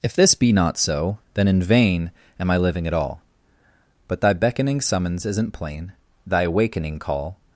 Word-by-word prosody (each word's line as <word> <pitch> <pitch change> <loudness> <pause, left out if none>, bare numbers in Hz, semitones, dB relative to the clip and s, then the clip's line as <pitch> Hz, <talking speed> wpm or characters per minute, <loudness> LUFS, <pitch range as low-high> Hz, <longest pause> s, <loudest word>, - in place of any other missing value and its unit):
If - - -3
this 190 +1 +8
be 125 -2 +3
not 90 -6 +2
so, 90 +8 -1 0.2
then 100 -1 +2
in 95 -1 +3
vain 90 -5 +3 0.3
Am 90 0 -2
I 90 - +3
living 90 -1 -1
at 80 - -4
all: 80 -4 -3 0.9
But - - -5
Thy 105 -1 +5
beckoning 135 +8 -1
summons 90 -8 -2
isn't 105 +1 -3
plain, 85 +4 -11 0.3
Thy 90 -2 +1
awakening 85 -4 -2
call. 70 +8 -6
90 Hz, 175 wpm, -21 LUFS, 85-110 Hz, 0.9 s, this